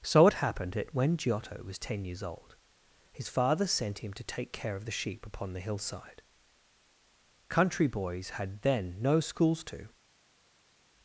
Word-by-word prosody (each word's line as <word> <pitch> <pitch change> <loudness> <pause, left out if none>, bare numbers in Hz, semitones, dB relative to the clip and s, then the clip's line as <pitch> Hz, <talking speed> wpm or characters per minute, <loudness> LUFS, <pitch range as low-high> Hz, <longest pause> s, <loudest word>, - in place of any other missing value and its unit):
So 160 +1 +10
it 205 - +8
happened 100 - -2
that - - -4
when 140 +7 +3
Giotto 115 -6 -2
was 95 -1 -8
ten 100 -1 -5
years 90 0 -8
old - - -10 0.6
his - - -7
father 155 +10 +3
sent 105 - +1
him 105 -3 -8
to - - -11
take - - -6
care 105 -3 -4
of 100 - -11
the 115 - -7
sheep 110 +1 -4
upon 100 -2 -8
the 90 - -7
hillside. 105 0 -6 1.3
Country 170 -2 +4
boys 95 -4 -5
had 100 +1 -7
then 110 -7 0
no 150 +4 +5
schools 160 +1 +2
to - - -12
110 Hz, 165 wpm, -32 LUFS, 100-150 Hz, 1.3 s, So